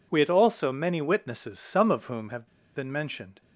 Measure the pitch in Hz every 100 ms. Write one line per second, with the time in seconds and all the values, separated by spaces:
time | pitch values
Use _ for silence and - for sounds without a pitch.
0 | _ 156 147 180 226 - 143 131 170 170
1 | 147 208 - 117 117 98 - 185 220 127
2 | - 120 107 120 - _ _ - 131 143
3 | 151 - 95 98 _